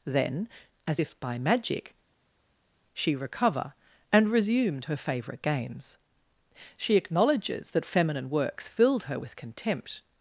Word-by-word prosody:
Then, 140 - 0 0.4
as 160 +1 +1
if 160 - -2
by 120 -2 -5
magic, 230 - 0 1.0
she 160 -3 +1
recover, 135 - -1 0.4
and 210 0 +7
resumed 220 - +2
her 150 +2 -3
favourite 125 -3 -5
games. 145 -6 -4 0.8
She 215 - +3
acknowledges 200 - +2
that 165 - 0
feminine 150 -7 +1
works 150 -2 -1
filled 240 -1 +4
her 140 - -5
with - - -10
contempt. 115 -2 -5
160 Hz, 125 wpm, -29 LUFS, 135-220 Hz, 1.0 s, and